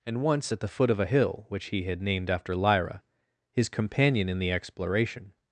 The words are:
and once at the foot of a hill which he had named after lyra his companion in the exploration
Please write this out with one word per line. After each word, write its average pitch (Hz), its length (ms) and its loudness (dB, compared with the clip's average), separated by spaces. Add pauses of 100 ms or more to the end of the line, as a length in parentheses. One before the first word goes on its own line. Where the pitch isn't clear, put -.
and 117 160 -4
once 147 300 0
at 107 80 -2
the - 80 -4
foot 127 220 2
of 101 100 2
a 98 60 2
hill 123 440 2
which 101 180 -6
he 95 180 -4
had 90 180 -4
named 95 280 0
after 90 260 -2
lyra 95 460 2 (500)
his 117 180 0
companion 110 600 0
in 92 100 -2
the 90 120 0
exploration 95 840 -4 (180)